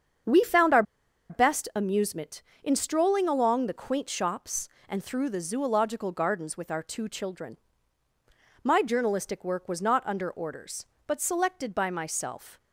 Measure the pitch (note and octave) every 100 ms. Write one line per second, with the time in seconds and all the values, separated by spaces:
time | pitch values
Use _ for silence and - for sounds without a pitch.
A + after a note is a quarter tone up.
0 | _ _ - D#4+ A#4 E4+ E4 C4 G#3+ _
1 | _ _ _ - B3 - - G#3+ G3 G3+
2 | G#3 E3 D3 - _ _ - C#4 - D#4
3 | F4+ G4+ F4+ C#4 A#3 B3 B3 - - C4+
4 | - - F3+ G3+ - - - _ _ G3
5 | - B3+ C#4 F#3+ E3 B3 C#4 G#3+ A3 A3+
6 | G3 F3+ E3 G3+ D#3 - E3+ D#3+ - -
7 | G#3+ - G3 F3+ D#3 - _ _ _ _
8 | _ _ _ _ _ _ B3+ D#4+ D4+ A#3+
9 | A#3 G3 - F#3+ F3+ F3+ - E3+ G3+ B3+
10 | - G3 F3+ - D#3+ C#3+ - - - _
11 | - D4 - F4 F#4 F#4 B3+ G3 F#3 F3+
12 | D#3+ - C3 B2 - - _